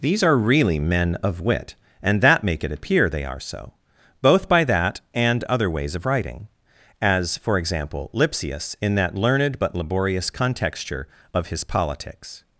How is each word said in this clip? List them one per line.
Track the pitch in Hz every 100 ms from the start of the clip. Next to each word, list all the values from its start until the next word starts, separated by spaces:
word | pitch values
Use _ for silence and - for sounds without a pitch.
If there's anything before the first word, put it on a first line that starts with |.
These | 143 208
are | 180 135
really | 107 147 113 78
men | 78 87 87 85
of | 101 85
wit, | 92 85 - - _ _
and | 98 104
that | 131 160
make | 104 80
it | 76
appear | 73 - 190 92
they | 78
are | 67 65
so, | - 50 - _ _ _ _ _
both | 131 185 -
by | 170
that | 143 92 90 - _
and | 117 117 120
other | - 123 98
ways | 80 71
of | 85 131
writing; | 135 - 60 107 _ _ _ _ _
as | 104 92 90 -
for | - 98
example, | 82 82 76 76 69
Lipsius, | 110 156 - 71 69 - -
in | 104 101
that | 87 95
learned | 113 135 143 127
but | 95 87
laborious | 80 92 95 92 -
contexture | - 127 123 85 - - 67 67 - _
of | 90 85
his | 82
Politics. | - - 80 69 - - - - _